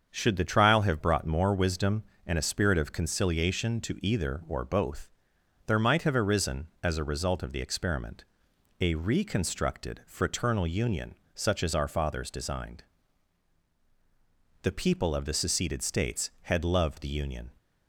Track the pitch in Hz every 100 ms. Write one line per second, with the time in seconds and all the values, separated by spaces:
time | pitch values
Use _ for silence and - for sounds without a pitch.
0 | _ - 123 92 90 - 104 110 101 78
1 | 87 76 80 80 95 98 95 90 98 107
2 | - _ - 85 - - 104 87 73 -
3 | 85 - 95 82 85 90 113 117 - -
4 | 95 113 71 73 82 71 62 98 69 -
5 | - _ _ _ _ _ - 110 113 156
6 | 160 131 101 104 80 65 76 _ 90 80
7 | 71 73 90 92 67 67 64 - 92 71
8 | 55 - - _ _ _ _ _ 90 80
9 | 87 156 208 107 82 - 67 - 62 -
10 | - - 87 - 120 110 85 90 120 82
11 | 60 - _ - - 98 85 78 73 82
12 | 78 64 62 71 71 65 55 58 _ _
13 | _ _ _ _ _ _ _ _ _ _
14 | _ _ _ _ _ _ 92 - 180 180
15 | 87 71 69 78 - - 85 71 - -
16 | 67 - - _ - 90 85 90 80 -
17 | 69 73 71 62 62 _ _ _